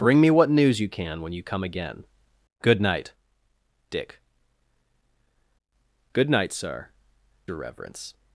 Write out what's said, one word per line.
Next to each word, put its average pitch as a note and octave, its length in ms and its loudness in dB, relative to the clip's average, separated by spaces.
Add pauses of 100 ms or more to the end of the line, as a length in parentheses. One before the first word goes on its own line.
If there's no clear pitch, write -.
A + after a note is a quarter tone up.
Bring B2+ 180 6
me D#3+ 120 6
what D#3+ 180 6
news C#3+ 300 4
you G#2 100 -2
can E2 320 -8
when E2 100 -10
you F2 120 -8
come F#2+ 200 -6
again. F2 420 -10 (580)
Good A#2 180 4
night, F#2 320 -2 (800)
Dick."" - 280 -10 (1900)
Good C3+ 160 0
night, A2+ 240 0
sir.... C#2 360 -10 (580)
Your F2 100 -10
reverence." - 600 -14 (180)